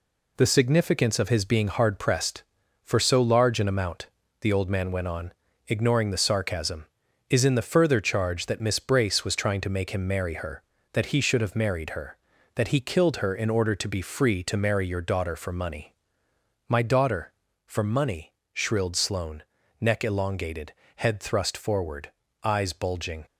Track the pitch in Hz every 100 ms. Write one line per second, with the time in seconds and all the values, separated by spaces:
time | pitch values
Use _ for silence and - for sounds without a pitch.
0 | _ _ _ - 127 - 127 160 - 170
1 | 120 - 101 117 98 113 104 - 113 98
2 | - 90 - - _ _ _ _ - 117
3 | - 131 120 117 127 113 101 98 90 80
4 | - _ _ _ 113 98 92 98 92 92
5 | 90 85 87 _ _ _ - 107 117 117
6 | 107 90 - 101 92 87 80 82 78 _
7 | _ _ _ 127 135 123 - 165 165 123
8 | - 104 90 85 - 107 110 - - 131
9 | 104 - 98 - 110 98 101 95 92 98
10 | 92 95 90 80 80 - _ _ _ -
11 | - 147 - 127 107 113 110 87 78 -
12 | 69 - _ _ _ - - 147 - 185
13 | 175 131 98 95 110 113 110 101 104 98
14 | - - 131 92 - 104 104 101 92 90
15 | 87 95 87 80 - 90 87 76 - _
16 | _ _ _ _ _ _ _ 120 117 131
17 | 135 92 - _ _ _ _ - 104 123
18 | 143 85 - _ _ - - 107 92 87
19 | - 95 82 76 - _ _ _ 113 110
20 | 113 98 98 95 85 80 76 _ _ -
21 | 120 104 - 104 90 - - 104 85 71
22 | - _ _ _ 110 104 98 - 92 90
23 | 87 80 -